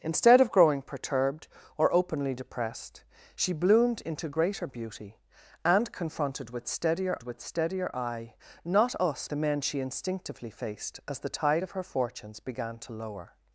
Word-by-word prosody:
Instead 235 +11 +8
of 255 - +4
growing 155 -7 +6
perturbed 135 +1 -2 0.3
or 155 - +4
openly 155 -6 +1
depressed 120 - -7 0.3
she 185 - +1
bloomed 220 +8 +4
into 160 0 -5
greater 160 +7 0
beauty 110 -4 -10 0.4
and 195 +7 +4
confronted 150 -7 -4
with 120 0 -8
steadier 175 +3 0
with 120 0 -10
steadier 170 0 -2
eye, 120 -3 -5 0.3
not 210 +8 +3
us, 170 -7 0
the 150 - -4
men 150 -1 0
she 140 +1 -1
instinctively 135 -2 -5
faced 105 -1 -7
as - - -5
the - - -5
tide 155 +5 +1
of 190 - -6
her 185 -2 -5
fortunes 115 -6 -4
began 115 -2 -6
to 115 - -12
lower. 110 -5 -10
145 Hz, 155 wpm, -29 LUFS, 120-180 Hz, 0.4 s, Instead